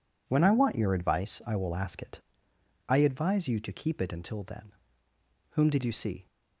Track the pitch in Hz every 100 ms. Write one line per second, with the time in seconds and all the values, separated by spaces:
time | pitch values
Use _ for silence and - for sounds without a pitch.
0 | _ _ _ 135 180 226 269 - 104 92
1 | 87 80 98 - - 104 92 87 95 -
2 | - - _ _ _ _ _ _ - 135
3 | 147 131 165 202 147 113 107 - 160 -
4 | 92 85 - 107 92 - 104 _ _ _
5 | _ _ _ _ _ - 156 143 123 104
6 | 107 92 - _ _ _